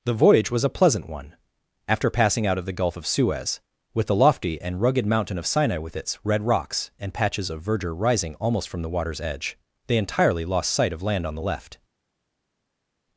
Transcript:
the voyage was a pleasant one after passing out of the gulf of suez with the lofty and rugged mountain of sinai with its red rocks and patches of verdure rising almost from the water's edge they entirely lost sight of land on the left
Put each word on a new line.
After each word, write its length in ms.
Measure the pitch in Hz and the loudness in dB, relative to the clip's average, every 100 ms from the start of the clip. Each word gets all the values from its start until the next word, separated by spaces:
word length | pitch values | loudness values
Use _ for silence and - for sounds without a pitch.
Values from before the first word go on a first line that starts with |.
the 120 | - | -2
voyage 340 | 110 170 139 104 | 4 6 6 4
was 140 | 120 | 0
a 60 | 135 | -2
pleasant 380 | - 180 110 80 | 4 2 2 -6
one 280 | 76 71 _ _ _ _ _ - | -12 -12 _ _ _ _ _ -2
after 220 | 110 120 | 0 0
passing 380 | 117 107 117 104 | 2 2 2 0
out 100 | 92 | -2
of 80 | |
the 80 | 90 | -4
gulf 240 | 90 90 | -2 -2
of 100 | 85 | -2
suez 540 | - - 113 71 65 - _ _ _ | -4 0 0 0 -6 -10 _ _ _
with 140 | 113 107 | -4 0
the 80 | |
lofty 460 | 101 139 - 90 78 | 6 6 4 -4 -4
and 200 | 90 90 | -4 0
rugged 240 | 117 131 | 0 0
mountain 320 | 104 110 101 92 | 0 0 0 -4
of 100 | - | -2
sinai 320 | 151 143 85 | 0 0 0
with 180 | 80 78 | -4 -8
its 220 | - - | -8 -6
red 200 | 104 107 | 0 0
rocks 480 | 107 104 71 - - _ | 2 0 0 -8 -8 _
and 160 | 98 | -8
patches 340 | - 107 - 87 | -2 -2 0 -6
of 140 | 80 | -6
verdure 320 | 90 107 87 | -2 -2 -2
rising 400 | 82 113 110 82 | 0 0 0 -2
almost 340 | 73 117 110 - | -4 -2 -2 -2
from 140 | 90 | -6
the 80 | 82 | -2
water's 300 | 87 82 78 | -2 -2 -4
edge 360 | 80 71 - - _ _ - | -6 -6 -8 -12 _ _ -2
they 100 | 117 | 0
entirely 480 | 98 - 156 85 | 0 2 2 2
lost 260 | 82 92 - | 0 -2 0
sight 220 | - 110 | 0 0
of 80 | 82 | -2
land 240 | 95 98 | -2 -2
on 100 | 82 | -2
the 60 | 78 | -4
left 380 | 92 80 - - _ _ _ _ _ _ _ _ _ _ _ _ _ | -4 -6 -8 -20 _ _ _ _ _ _ _ _ _ _ _ _ _